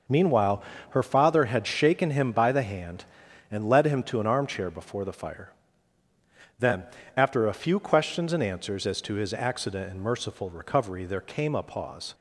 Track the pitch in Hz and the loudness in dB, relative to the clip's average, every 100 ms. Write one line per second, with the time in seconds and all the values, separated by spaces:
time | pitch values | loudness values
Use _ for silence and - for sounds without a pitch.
0 | - 139 185 117 101 101 - - - 135 | 2 2 4 4 4 0 -6 -18 -4 -2
1 | - 131 151 160 120 120 101 - 151 175 | 2 4 6 4 2 0 -2 2 4 4
2 | 170 139 131 110 117 139 110 98 87 87 | 0 0 0 4 4 2 -2 -6 -8 -12
3 | - - - - _ 107 107 131 151 139 | -16 -20 -20 -20 _ -4 4 6 6 0
4 | - 117 107 131 143 - 92 85 - 101 | -2 0 2 2 0 -4 -6 -8 -10 -6
5 | 95 - 82 76 - _ _ _ _ _ | -6 -8 -10 -12 -18 _ _ _ _ _
6 | _ _ _ _ - _ 123 92 90 - | _ _ _ _ -20 _ 0 0 -6 -20
7 | - - 135 127 110 98 156 196 - 160 | -6 2 2 4 0 0 -2 -2 2 2
8 | 151 - 170 170 107 90 - 98 101 92 | 2 -4 -2 0 -2 -2 -6 -4 -2 -4
9 | - 104 101 107 123 127 113 95 92 95 | -4 -4 -4 -2 -4 -4 -6 -6 -8 -6
10 | 101 123 - - 95 85 - 143 104 92 | -4 -4 -6 -8 -10 -10 0 0 0 -8
11 | 90 95 - - 151 123 - 101 73 87 | -4 -6 -6 -6 -2 -4 -4 -8 -8 -10
12 | - - | -16 -14